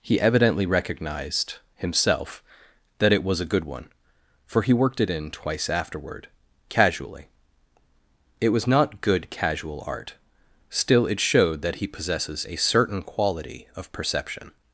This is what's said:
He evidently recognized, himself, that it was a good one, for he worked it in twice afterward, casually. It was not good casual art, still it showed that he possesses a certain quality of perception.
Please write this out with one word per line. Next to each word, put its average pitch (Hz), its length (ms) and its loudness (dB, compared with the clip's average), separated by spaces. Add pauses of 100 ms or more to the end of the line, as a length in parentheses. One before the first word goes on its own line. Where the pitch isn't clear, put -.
He - 180 0
evidently 113 460 4
recognized, 80 880 -4 (220)
himself, - 640 -2 (580)
that 104 140 6
it 98 100 2
was 92 160 0
a 90 60 -2
good 82 200 0
one, 67 240 -12 (560)
for - 160 2
he 127 120 4
worked 127 260 2
it 104 100 2
in 80 220 -4
twice - 380 -6
afterward, 80 580 -6 (420)
casually. - 580 0 (1120)
It 113 100 2
was 107 160 0
not 139 360 2
good 90 280 0
casual 78 560 -4
art, - 300 -8 (540)
still 120 360 4
it 98 140 -2
showed 82 420 4
that 85 140 -4
he 98 120 -4
possesses 80 600 -6
a - 80 -10
certain 110 460 2
quality 82 760 -4
of - 160 -12
perception. - 600 -6 (220)